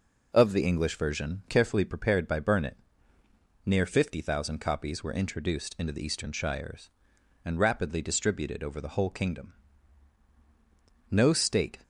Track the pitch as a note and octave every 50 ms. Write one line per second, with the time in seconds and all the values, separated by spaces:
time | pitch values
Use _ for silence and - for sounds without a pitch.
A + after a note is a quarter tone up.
0 | _ _ _ _ _ _ - A2+ A#2+ G#2+ F#2+ G2 C#2 F2+ F2+ D#2+ E2 D#2 - -
1 | D#2+ D2+ D2+ - D2+ D2+ F2 F#2+ - _ - B2 A#2 - - G#2+ F2+ - - E2
2 | - A2+ G#2 F#2 E2 - D#2+ D2+ D2 G#2 G#2 G2 D2+ C2 - _ _ _ _ _
3 | _ _ _ _ _ _ _ _ _ _ _ _ _ F#2+ G2 F#2+ F2+ - - C3+
4 | - - - D#2+ - - D2+ D2 D2+ D#2 D#2 D2+ - - D2 D2 - D2 D#2+ -
5 | - D#2+ - E2+ F#2+ F2 - - D2+ F2+ E2 C#2+ - - - - F2 D#2 C#2+ -
6 | - D2+ - - - D2 D2 - - D2+ C#2 C#2 D2+ - - - - _ _ _
7 | _ _ _ _ _ _ _ _ _ E2+ E2 E2 G2+ A2 A2 - F#2+ D2 D#2+ E2
8 | D2+ D#2+ D2+ - - G#2+ F#2+ - D2+ C#2 C#2+ D2 D2 D2 C#2+ D2+ C#2+ D2 - G2+
9 | G2 F#2 - - F#2+ F#2 E2+ - - G2+ - - _ _ _ _ _ _ - _
10 | - _ _ _ _ _ _ _ _ _ _ _ _ _ _ _ _ _ _ _
11 | _ _ F#2+ G2 A#2 D3 E3 - - - - G#2 D2+ - - - _